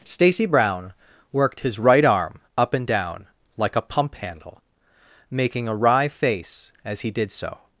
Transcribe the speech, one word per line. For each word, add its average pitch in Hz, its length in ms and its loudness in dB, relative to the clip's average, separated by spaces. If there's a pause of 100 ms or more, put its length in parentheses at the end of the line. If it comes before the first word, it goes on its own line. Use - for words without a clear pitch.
Stacy 185 420 2
Brown 101 480 0 (380)
worked 139 300 0
his 113 180 -4
right 127 240 6
arm 98 360 2 (180)
up 120 160 0
and 127 140 -4
down 92 380 -4 (320)
like 107 180 0
a 113 60 2
pump - 340 -4
handle, 87 460 -14 (680)
making 127 380 -2
a 110 80 -2
wry 120 320 4
face - 640 -4 (120)
as 104 180 -6
he 113 100 -4
did 104 200 -2
so. - 300 -10 (180)